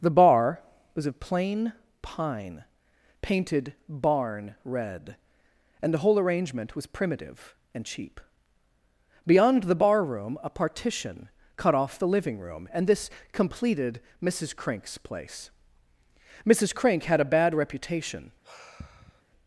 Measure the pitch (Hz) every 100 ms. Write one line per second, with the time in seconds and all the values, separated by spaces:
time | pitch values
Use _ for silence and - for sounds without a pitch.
0 | 170 151 180 120 120 170 - _ _ -
1 | 147 - - 180 190 208 226 - _ _
2 | - - 156 113 95 80 - _ _ _
3 | _ _ - 190 175 147 135 - - 147
4 | 151 147 120 104 104 101 131 123 110 90
5 | 98 - _ _ _ _ _ _ 156 160
6 | 190 208 180 175 175 123 107 156 - -
7 | 190 143 76 - - _ _ 123 110 -
8 | 92 - - _ _ _ _ _ _ _
9 | _ _ - 180 233 262 185 175 208 214
10 | 160 113 104 135 156 - 160 - 247 -
11 | 107 87 - _ _ - 180 139 135 -
12 | 180 202 160 107 87 80 90 170 185 202
13 | - - - - 185 - 240 170 123 117
14 | _ _ 175 - 156 - - 107 - -
15 | - 92 67 - - _ _ _ _ _
16 | _ _ _ - 214 226 202 - 254 170
17 | - 156 139 160 170 156 143 139 - 165
18 | - 85 - _ - - - - - -
19 | - _ _ _